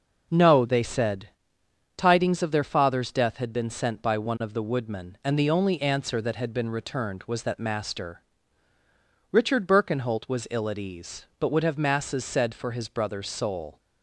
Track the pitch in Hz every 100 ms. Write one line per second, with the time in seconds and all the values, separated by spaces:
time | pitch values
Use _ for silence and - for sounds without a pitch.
0 | _ _ _ 165 170 143 120 123 113 -
1 | 110 98 98 _ _ _ _ _ _ -
2 | 185 180 180 180 170 151 139 151 139 127
3 | 120 - 117 - 120 117 117 - 123 110
4 | 117 107 110 113 110 113 107 123 110 101
5 | 90 - 139 147 147 170 196 170 143 139
6 | - 117 113 110 120 117 117 113 - 139
7 | 110 95 - 117 - 104 113 107 104 -
8 | 87 87 _ _ _ _ _ _ _ _
9 | _ _ _ 202 247 262 180 196 - 143
10 | 123 110 - 127 - 117 107 104 98 87
11 | 85 - - _ 151 151 165 143 147 143
12 | - 135 - 143 120 - 123 120 110 -
13 | 104 101 98 - 110 92 76 - _ _